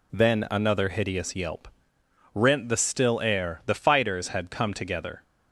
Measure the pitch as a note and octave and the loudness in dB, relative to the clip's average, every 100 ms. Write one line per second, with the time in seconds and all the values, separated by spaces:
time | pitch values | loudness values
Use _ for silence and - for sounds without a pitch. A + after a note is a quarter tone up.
0 | _ G2+ A2+ A2 - G#2 G#2+ G2+ F#2+ F#2 | _ 4 4 4 0 0 2 2 0 0
1 | G2 F#2 E2+ F#2+ E2+ E2 - _ _ _ | -2 -2 -6 -6 -6 -8 -16 _ _ _
2 | _ _ _ G2+ B2 C#3+ A#2 A2+ - - | _ _ _ 2 2 2 -2 -2 -2 0
3 | B2 A#2 A2+ G2+ F2 E2 - G#2 - C#3+ | 0 2 0 0 -2 -6 -4 0 4 4
4 | A2 F#2 F2+ F#2+ F2 - A2 F#2+ F2+ F2 | 2 -2 -4 -6 -6 -4 -4 -4 -6 -6
5 | E2+ D#2 _ _ _ | -6 -14 _ _ _